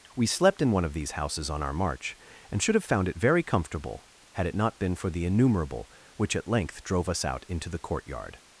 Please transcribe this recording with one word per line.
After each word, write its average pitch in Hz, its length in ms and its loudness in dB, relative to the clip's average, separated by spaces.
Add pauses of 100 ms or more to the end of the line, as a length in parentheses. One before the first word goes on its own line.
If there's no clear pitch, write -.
(140)
We 120 100 4
slept 185 360 4
in 135 100 4
one 92 140 4
of 76 80 -4
these 76 180 -4
houses 73 380 -4
on 73 140 -2
our 69 100 -2
march, 80 440 -2 (320)
and 101 120 0
should 220 140 2
have 214 80 4
found 98 240 2
it 85 120 -4
very 151 240 4
comfortable - 640 -4 (240)
had 87 140 -2
it - 80 -4
not 107 240 0
been 92 160 0
for 92 140 -4
the 85 160 -2
innumerable 90 680 2 (240)
which - 200 -2
at 78 120 -4
length 110 360 -2
drove 90 260 0
us 85 160 -2
out 64 220 -4
into 87 220 -4
the 85 100 -6
courtyard. 57 640 -8 (180)